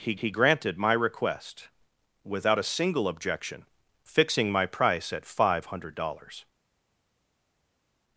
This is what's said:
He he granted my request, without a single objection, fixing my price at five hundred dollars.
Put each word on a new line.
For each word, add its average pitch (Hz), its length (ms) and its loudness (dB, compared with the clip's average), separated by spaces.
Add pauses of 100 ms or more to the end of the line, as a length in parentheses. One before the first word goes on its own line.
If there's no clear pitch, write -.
He 113 160 -2
he 110 140 -2
granted 110 480 2
my 107 160 2
request, 113 720 -4 (560)
without 101 340 2
a 101 60 -2
single 156 460 -2
objection, 80 560 -6 (360)
fixing 135 480 2
my 95 160 2
price 90 460 0
at 82 140 -8
five 92 400 2
hundred 85 300 -12
dollars. 78 500 -10 (1700)